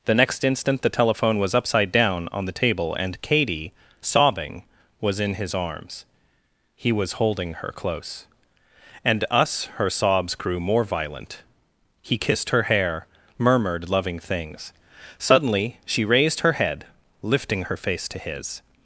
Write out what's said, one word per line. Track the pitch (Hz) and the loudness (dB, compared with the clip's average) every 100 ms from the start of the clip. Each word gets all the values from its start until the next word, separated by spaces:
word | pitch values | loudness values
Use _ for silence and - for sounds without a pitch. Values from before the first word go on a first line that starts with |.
The | - | 2
next | 113 127 - | 4 4 2
instant | 135 131 - 135 | 0 0 0 0
the | 117 | 0
telephone | - 117 110 113 107 | 2 2 4 2 2
was | 98 | 2
upside | 123 - 113 101 | 0 2 0 2
down | 117 110 90 85 | 2 2 0 -4
on | 101 | -4
the | 92 | -6
table | - 123 90 82 | 0 0 0 -2
and | - 92 87 | -2 -4 -6
Katie, | - 151 127 80 78 _ _ _ | 0 0 0 -4 -8 _ _ _
sobbing, | - - 143 98 76 - _ _ _ _ | 0 4 4 2 -8 -12 _ _ _ _
was | 104 98 | -2 0
in | 104 | -2
his | 98 92 | -2 -4
arms. | 92 87 78 82 - - _ _ _ _ _ _ | -4 -4 -6 -12 -18 -18 _ _ _ _ _ _
He | _ 120 | _ 0
was | 107 92 | 0 -2
holding | - 110 95 87 | 0 0 0 -6
her | - - | -6 -10
close; | - 95 80 - - - _ _ _ _ _ - - | -6 -4 -4 -8 -16 -20 _ _ _ _ _ -20 -2
and | 123 110 - | 0 0 2
us | 120 147 - - - | 2 2 -2 -10 -2
her | 98 | -2
sobs | - 101 95 90 | 2 2 2 0
grew | - 92 90 | -6 -4 -2
more | 87 117 | 2 0
violent | 107 87 76 69 55 - _ _ _ _ _ _ | 2 -4 -4 -8 -14 -18 _ _ _ _ _ _
he | - 117 | -4 -2
kissed | - - - | 0 0 2
her | 123 | 0
hair, | 107 107 92 80 - _ _ - | 2 2 2 -2 -8 _ _ 0
murmured | 120 127 101 85 85 | 4 4 2 -2 0
loving | 95 92 85 | 0 0 -8
things. | - 92 78 78 - _ _ - - - | -6 -6 -6 -12 -18 _ _ -20 -20 -10
Suddenly | - 131 139 101 104 - | 4 4 6 0 0 -6
she | - - | -6 -2
raised | 107 123 156 - | 4 4 4 2
her | 170 | 0
head | 156 92 71 - _ _ _ | 2 -2 -2 -12 _ _ _
lifting | 104 139 - 98 | -2 -2 0 -4
her | 90 90 | -4 -6
face | - 90 - | -4 -4 -6
to | - | -10
his. | - 71 - - _ _ | -10 -10 -10 -14 _ _